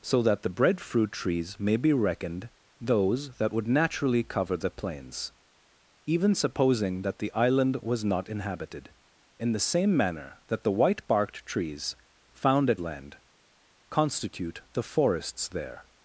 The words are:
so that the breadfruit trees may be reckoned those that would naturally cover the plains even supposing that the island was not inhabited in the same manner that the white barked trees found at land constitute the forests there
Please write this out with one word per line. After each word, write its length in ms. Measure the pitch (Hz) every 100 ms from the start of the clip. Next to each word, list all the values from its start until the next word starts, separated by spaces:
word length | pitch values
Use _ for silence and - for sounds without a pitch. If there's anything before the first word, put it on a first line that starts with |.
so 220 | - 127
that 180 | 113 104
the 80 | 101
breadfruit 640 | 90 139 190 - 120 107
trees 460 | - 95 85 85 -
may 180 | 101 113
be 160 | 151
reckoned 560 | 139 98 87 87 87 117 _ _ _
those 540 | 120 110 95 123 143 -
that 160 | 110
would 140 | 110 110
naturally 560 | 135 160 - 139 120
cover 340 | 117 107 92 90
the 140 | 92
plains 600 | - 95 73 65 - - _ _ _ _ _ _ _ -
even 260 | 165 202
supposing 720 | 202 139 - 131 120 98 92
that 160 | 98 -
the 120 | 107
island 440 | 110 123 131 131 127
was 200 | 113 120
not 240 | 104 92 92
inhabited 640 | 107 98 87 80 - - _ _ _ _ -
in 140 | 117
the 80 | 107
same 360 | - 175 202
manner 440 | 165 95 80 69 - -
that 160 | 110
the 80 | 110
white 340 | 98 151 202 -
barked 380 | 107 104 -
trees 540 | - 110 82 73 - - _ _ _
found 380 | - 135 135 131
at 100 | 98
land 380 | 85 73 69 - _ _ _ _ _ _ _
constitute 720 | - 151 - 104 - 85 - -
the 120 | -
forests 680 | - - 135 85 - - -
there 360 | 90 67 60 - _